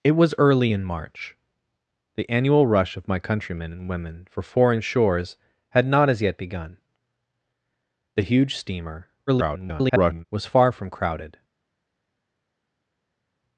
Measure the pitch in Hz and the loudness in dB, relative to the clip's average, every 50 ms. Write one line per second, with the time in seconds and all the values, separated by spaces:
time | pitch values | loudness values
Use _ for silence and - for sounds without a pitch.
0 | _ 147 156 165 170 156 - - 143 143 135 127 123 113 104 98 95 92 87 80 | _ 2 4 4 4 2 4 4 4 4 6 4 2 2 0 -2 -4 -6 -6 -8
1 | - - _ - - - - _ _ _ _ _ _ _ _ _ _ _ _ _ | -8 -12 _ -18 -18 -18 -18 _ _ _ _ _ _ _ _ _ _ _ _ _
2 | _ _ _ - 107 - 117 120 131 139 147 147 143 117 107 98 92 - - 95 | _ _ _ -8 -4 -2 -2 0 2 4 4 4 4 4 4 2 2 0 -6 -12
3 | - - 95 90 - - 110 107 - - 87 85 82 82 82 90 92 90 90 87 | -6 -4 -4 -4 -2 -4 -4 -4 -4 -8 -10 -8 -8 -10 -12 -12 -8 -6 -6 -6
4 | 85 82 82 85 90 _ _ 101 92 - - 127 123 123 117 113 101 - - 127 | -6 -10 -12 -16 -20 _ _ -12 -10 -4 2 2 4 4 2 0 -4 -2 0 2
5 | 113 101 87 87 90 - - _ _ _ _ _ _ _ _ 127 123 131 139 143 | 2 2 2 -2 -4 -8 -14 _ _ _ _ _ _ _ _ 0 2 4 2 2
6 | 147 139 123 104 110 95 90 - 98 87 92 87 80 80 92 _ _ _ _ _ | 4 2 2 0 -2 -4 -4 -4 -10 -10 -10 -10 -10 -12 -16 _ _ _ _ _
7 | _ _ _ _ _ _ _ _ _ _ _ _ _ _ _ _ _ _ _ _ | _ _ _ _ _ _ _ _ _ _ _ _ _ _ _ _ _ _ _ _
8 | _ _ _ 110 95 - 123 127 135 135 - - - - 95 87 82 82 80 87 | _ _ _ -4 0 2 4 2 4 2 -2 -10 -8 -8 -8 -8 -8 -10 -12 -14
9 | 90 _ _ _ _ - 135 123 95 78 73 90 92 92 - 151 135 131 - 101 | -16 _ _ _ _ -2 0 0 0 -2 -4 -6 -8 -10 -4 -2 0 2 4 4
10 | 90 85 82 82 82 _ - 101 - - - 127 127 127 113 - 104 92 - - | 4 2 2 -4 -12 _ -8 -8 -8 0 4 4 4 4 2 -4 -10 -12 -8 -6
11 | 95 85 80 76 78 78 - _ _ _ _ _ _ _ _ _ _ _ _ _ | -6 -4 -4 -6 -10 -16 -20 _ _ _ _ _ _ _ _ _ _ _ _ _
12 | _ _ _ _ _ _ _ _ _ _ _ _ _ _ _ _ _ _ _ _ | _ _ _ _ _ _ _ _ _ _ _ _ _ _ _ _ _ _ _ _
13 | _ _ _ _ _ _ _ _ _ _ _ | _ _ _ _ _ _ _ _ _ _ _